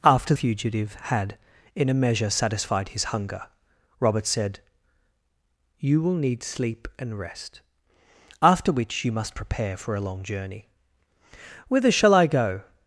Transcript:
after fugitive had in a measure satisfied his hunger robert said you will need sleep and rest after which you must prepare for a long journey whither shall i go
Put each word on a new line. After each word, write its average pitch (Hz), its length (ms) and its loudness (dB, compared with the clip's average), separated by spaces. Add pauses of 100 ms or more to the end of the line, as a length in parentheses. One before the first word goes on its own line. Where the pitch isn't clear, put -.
after 135 300 4
fugitive 110 720 -2
had 104 340 -4 (360)
in 139 140 0
a 131 60 2
measure 117 340 0
satisfied 104 640 -2
his 104 140 -6
hunger 101 420 -6 (540)
robert 110 260 2
said 101 340 -4 (1200)
you 147 240 2
will 180 120 0
need 131 280 -2
sleep - 440 -6 (120)
and 117 200 -8
rest - 440 -14 (800)
after 180 280 6
which 127 360 -2
you 117 60 0
must 110 220 -6
prepare 98 440 -6
for - 160 -6
a 101 60 -2
long 95 220 -6
journey 95 460 -10 (1000)
whither 254 220 4
shall 208 220 6
i 180 140 8
go 113 380 0 (220)